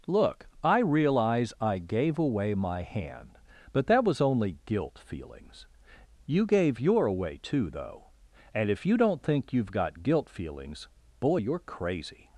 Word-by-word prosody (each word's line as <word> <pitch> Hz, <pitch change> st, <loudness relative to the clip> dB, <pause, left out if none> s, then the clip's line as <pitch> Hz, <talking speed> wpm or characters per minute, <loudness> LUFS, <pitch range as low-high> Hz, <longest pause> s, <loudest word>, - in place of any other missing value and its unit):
"Look, -, -, +1 dB, 0.2 s
I -, -, +6 dB
realize 130 Hz, -, +2 dB
I 110 Hz, -4 st, 0 dB
gave 110 Hz, -, -1 dB
away 105 Hz, -10 st, 0 dB
my 90 Hz, -3 st, -3 dB
hand. 90 Hz, -, -10 dB, 0.4 s
But 135 Hz, +1 st, +1 dB
that 240 Hz, +4 st, +6 dB
was 185 Hz, -8 st, +1 dB
only 115 Hz, -, +1 dB
guilt -, -, -4 dB
feelings. -, -, -16 dB, 0.6 s
You 185 Hz, +10 st, +2 dB
gave 180 Hz, -, +3 dB
your 200 Hz, -, +4 dB
away 95 Hz, -7 st, -3 dB
too, -, -, -2 dB
though. -, -, -12 dB, 0.5 s
And 105 Hz, -1 st, 0 dB
if 105 Hz, -, -2 dB
you 220 Hz, +6 st, +4 dB
don't 220 Hz, -7 st, +3 dB
think 140 Hz, -5 st, -1 dB
you've 115 Hz, -6 st, 0 dB
got 90 Hz, -4 st, -3 dB
guilt 150 Hz, -3 st, +1 dB
feelings, 75 Hz, -4 st, -11 dB, 0.3 s
boy, -, -, +2 dB
you're 150 Hz, +7 st, -1 dB
crazy." 90 Hz, -, -8 dB
120 Hz, 155 wpm, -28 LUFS, 95-155 Hz, 0.6 s, I